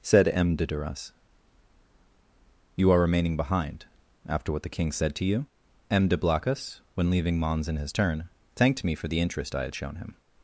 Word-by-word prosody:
said - - +7
M. 85 -2 +2
de 80 - -1
Duras. 75 -2 -6 1.6
"You 95 +1 +5
are 90 -1 +7
remaining 85 -2 +2
behind, 85 -2 -2 0.4
after - - -3
what 75 - -4
the - - -9
King 80 -3 -1
said 75 0 -1
to 95 - -2
you?" 105 +8 +1 0.5
M. 95 -1 +5
de 90 - +3
Blacas, 110 - -1
when 90 -1 +1
leaving 85 -2 +1
Mons 80 0 -1
in 80 - -2
his 75 -1 -5
turn, 85 -5 -1 0.3
thanked 130 +2 +4
me 85 -5 -1
for - - -7
the 80 0 -1
interest 85 0 -3
I - - -2
had - - -7
shown - - -7
him. - - -12
85 Hz, 190 wpm, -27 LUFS, 80-95 Hz, 1.6 s, said